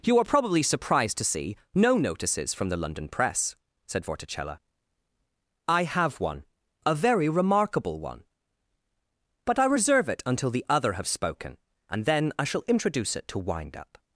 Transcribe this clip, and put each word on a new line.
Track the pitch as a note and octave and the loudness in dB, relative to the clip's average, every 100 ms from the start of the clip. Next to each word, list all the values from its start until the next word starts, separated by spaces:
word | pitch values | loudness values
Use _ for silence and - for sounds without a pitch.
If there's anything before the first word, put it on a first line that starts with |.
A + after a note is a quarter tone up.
"You | - A#3+ | 4 4
are | |
probably | A3+ C#4+ A#3+ E3+ | 4 2 4 2
surprised | D3 D3 - D3+ A2 - | 2 -2 2 2 2 -2
to | |
see | - D#2 D2+ G#2 _ | -4 -2 -6 -10 _
no | F#3 A#3 B3+ | 2 4 4
notices | A2+ D#2+ - - C2+ | 2 -2 -4 -2 -4
from | - F#2+ | -4 -2
the | F2 | -2
London | D#2+ D#2 D2+ | -4 -6 -8
press," | - B2 - - - _ _ | -2 -2 0 -4 -8 _ _
said | - F#2+ | -6 -6
Vorticella. | E2 D#2 - - C#2+ D2 _ _ _ _ _ _ _ _ _ _ - | -4 -8 -8 -8 -8 -10 _ _ _ _ _ _ _ _ _ _ 0
"I | E3+ | 0
have | E3+ F3+ E3 - | 0 0 0 0
one | E2+ C#2+ - _ _ _ | -4 -4 -12 _ _ _
a | D3+ | -2
very | D#3 A#3 A3+ D3+ | 2 4 4 2
remarkable | E3 F#3+ G3+ G#3 - F2+ D#2 | 2 2 2 2 -2 -4 -6
one. | D2 A#1+ - _ _ _ _ _ _ _ _ _ _ _ | -8 -10 -20 _ _ _ _ _ _ _ _ _ _ _
But | - B3 | -2 2
I | |
reserve | C4 C#4 G#3+ C4+ D3+ | 2 2 4 4 2
it | - | -4
until | - B2+ C3 | -2 -2 0
the | A#2+ - | -2 0
other | C#3+ A#2 | 0 2
have | F#2+ - | -2 -6
spoken, | - F2 D2+ C2+ - _ _ _ | -2 -4 -4 -14 -14 _ _ _
and | G#2 | -2
then | G#2+ D#3 D#3 - | 0 2 0 -2
I | |
shall | C#3+ F3 - | -2 -4 0
introduce | A#3+ G3+ C#3 G#2 | 0 2 -2 -4
it | - - | -6 -6
to | G2+ | -6
wind | F#2 E2 D2 C2+ | -4 -4 -6 -12
up. | D2 - _ | -18 -20 _